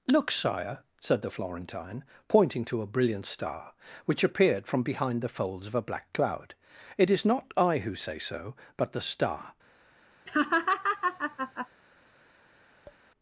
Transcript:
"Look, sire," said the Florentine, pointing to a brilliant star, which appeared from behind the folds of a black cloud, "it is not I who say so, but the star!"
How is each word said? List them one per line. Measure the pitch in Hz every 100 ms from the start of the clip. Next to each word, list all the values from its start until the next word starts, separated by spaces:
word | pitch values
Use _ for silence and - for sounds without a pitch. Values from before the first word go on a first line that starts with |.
| -
"Look, | 294 -
sire," | - 120 98 92 - _ _
said | - 123
the | 107
Florentine, | - 92 87 90 95 87 107 - - _
pointing | 214 175 -
to | 113 120
a | 104
brilliant | 127 127 101 107
star, | - 87 73 - _ - -
which | - 151
appeared | 185 - 185 101
from | - 131
behind | 123 - 131 120
the | 117
folds | - 98 95 101
of |
a | 120
black | 107 95 -
cloud, | - 127 82 - - _ - - -
"it | 185
is | 190
not | 208 254 -
I | - 180 151
who | 107
say | 92 - 78
so, | - - 110 - - -
but | 139
the | -
star!" | - - 117 76 - - _ _ _ _ _ _ - 302 285 330 339 - 392 403 359 359 294 - 262 - - _ _ _ _ _ _ _ _ _ _ _ - _ _ _